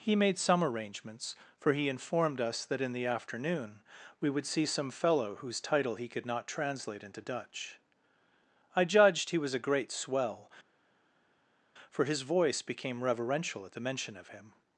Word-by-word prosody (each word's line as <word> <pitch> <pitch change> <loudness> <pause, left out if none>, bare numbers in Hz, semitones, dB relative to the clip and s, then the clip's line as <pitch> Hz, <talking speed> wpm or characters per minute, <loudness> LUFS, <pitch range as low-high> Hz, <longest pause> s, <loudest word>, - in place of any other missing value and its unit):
He 215 -2 +3
made 200 -3 +4
some 180 -2 +5
arrangements, 110 -4 -5 0.2
for 150 - +4
he 145 +1 +1
informed 145 +1 0
us 115 0 -1
that 135 -1 -3
in 130 -2 -1
the 125 0 -3
afternoon 120 -1 -3 0.4
we 150 - +1
would 145 +1 -2
see 160 -2 +2
some 145 -1 -1
fellow 140 - +2
whose 120 -2 -6
title 140 -5 +2
he 120 +2 -7
could 115 - -7
not 120 -1 -4
translate 130 -9 -4
into 100 -2 -13
Dutch. - - -8 0.9
I 185 0 +5
judged 195 -3 +7
he 170 - +3
was 140 -4 -2
a 130 - 0
great 140 +2 0
swell, 130 -1 -2 1.4
for - - 0
his 150 -2 0
voice 170 +6 +2
became 125 0 -5
reverential 125 - -1
at 95 - -17
the 115 - -9
mention 125 -4 -4
of 90 - -17
him. 105 0 -18
135 Hz, 170 wpm, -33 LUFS, 115-155 Hz, 1.4 s, judged